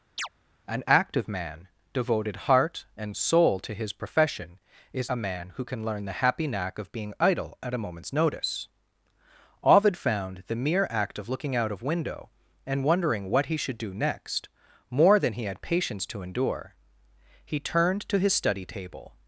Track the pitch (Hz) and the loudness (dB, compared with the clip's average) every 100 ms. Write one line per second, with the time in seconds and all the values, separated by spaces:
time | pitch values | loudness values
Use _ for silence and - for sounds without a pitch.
0 | _ - - _ _ _ - 120 - 151 | _ -10 -10 _ _ _ -6 -6 -2 -6
1 | - 131 110 95 82 78 87 _ _ 131 | -2 -4 -4 -6 -6 -10 -16 _ _ -4
2 | 120 110 107 95 - 131 156 - - - | 0 -2 -2 -6 2 4 2 -6 -16 -10
3 | 107 101 - 165 160 95 - 104 107 - | -8 -4 2 4 4 2 -4 -6 -6 -6
4 | 107 - 156 - 85 85 _ - _ 131 | -2 2 2 0 -12 -14 _ -20 _ -6
5 | 123 123 101 90 90 - 127 117 110 104 | -2 -2 -2 -4 -8 -8 -6 -2 -2 -2
6 | 98 92 127 - 156 104 92 - 101 110 | -4 2 2 2 -2 0 -2 -4 -8 -6
7 | 107 - 185 143 80 - 123 120 101 85 | -8 2 2 2 -2 -8 -6 -4 -4 -6
8 | - 143 160 - - - - _ _ _ | -4 2 2 0 -6 -6 -12 _ _ _
9 | _ _ _ - _ _ 135 180 208 175 | _ _ _ -20 _ _ 6 8 8 2
10 | 131 107 95 92 - 117 139 180 196 113 | 0 0 -4 -8 -6 -2 0 0 0 0
11 | 101 - 101 131 143 123 110 98 120 170 | -2 -4 -4 -4 0 0 0 -2 -2 -2
12 | 120 - - _ _ _ - 139 135 180 | -2 -6 -12 _ _ _ -4 0 2 2
13 | 170 110 95 123 139 156 - 117 107 95 | 2 0 2 0 2 -2 -2 -4 -4 -2
14 | 147 - - - - _ _ _ _ 123 | -2 -2 -6 -8 -8 _ _ _ _ 4
15 | 175 202 143 110 104 95 - 170 - 101 | 6 8 4 0 -4 -6 -2 0 0 -6
16 | - 104 90 92 127 78 - _ _ _ | -6 -8 -4 0 0 -2 -8 _ _ _
17 | _ _ _ - - 147 - 170 175 196 | _ _ _ -20 -6 -6 0 4 4 2
18 | - 196 196 - 123 98 90 104 90 - | 0 2 4 2 2 0 -4 -8 -8 -10
19 | - - | -14 -20